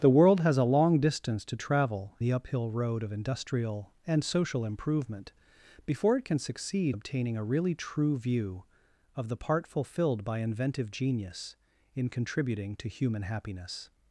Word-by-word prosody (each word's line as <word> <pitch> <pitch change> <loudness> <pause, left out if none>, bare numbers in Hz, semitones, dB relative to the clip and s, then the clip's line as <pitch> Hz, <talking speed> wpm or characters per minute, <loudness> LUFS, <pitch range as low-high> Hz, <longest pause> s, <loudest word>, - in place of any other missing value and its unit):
The 140 - +10
world 175 +8 +10
has 160 -4 +4
a 130 - +6
long 150 +6 +6
distance 125 -8 0
to 125 - -6
travel 110 -7 0
the 120 +1 +1
uphill 125 -2 -2
road 115 0 -1
of 105 -1 -5
industrial 105 -2 -3 0.2
and 155 -3 +2
social 150 -8 0
improvement 110 -2 -3 0.5
before 205 - +3
it 265 - -4
can 155 -5 +1
succeed 150 - -2
obtaining 120 +1 -3
a 110 - -4
really 160 +10 +1
true 150 -2 0
view 110 -7 -2 0.5
of 130 -4 -4
the 120 - -3
part 155 +8 -1
fulfilled 145 - -1
by 110 +2 -3
inventive 115 +1 -2
genius 110 -7 -3 0.4
in 125 -1 -1
contributing 115 -5 -3
to - - -9
human 110 -1 -2
happiness. 100 -3 -8
125 Hz, 155 wpm, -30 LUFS, 110-150 Hz, 0.5 s, The